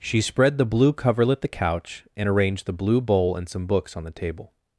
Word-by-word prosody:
She 115 - 0
spread 130 +6 +3
the 135 - +3
blue 125 +6 +4
coverlet 120 0 +1
the - - -2
couch, 85 -8 -5
and 105 0 -2
arranged 100 -1 +1
the 95 - -4
blue 105 +7 +1
bowl 95 -5 +1
and 90 -1 -9
some 90 0 -7
books 95 -3 -2
on 80 - -9
the 80 - -12
table. 80 0 -9
100 Hz, 225 wpm, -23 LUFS, 90-120 Hz, -, blue